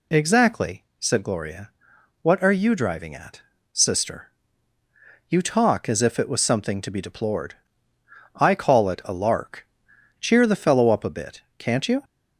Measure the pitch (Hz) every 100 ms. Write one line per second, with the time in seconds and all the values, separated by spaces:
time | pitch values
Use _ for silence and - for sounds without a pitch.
0 | _ 156 151 233 233 - 87 92 _ _
1 | - 117 - 90 78 85 98 _ _ _
2 | _ _ 160 185 190 196 214 208 110 80
3 | 80 - - - _ _ _ - - 95
4 | - - - _ _ _ _ _ _ _
5 | _ _ _ 170 - 226 226 104 - 110
6 | 117 - 120 127 - 113 104 98 98 98
7 | 90 - 110 98 71 - _ _ _ _
8 | _ - _ - 156 196 - 127 98 87
9 | - 90 107 101 62 - _ _ _ _
10 | _ _ - 233 240 196 - 131 117 104
11 | 95 78 71 - _ _ - 123 - 262
12 | _ _ _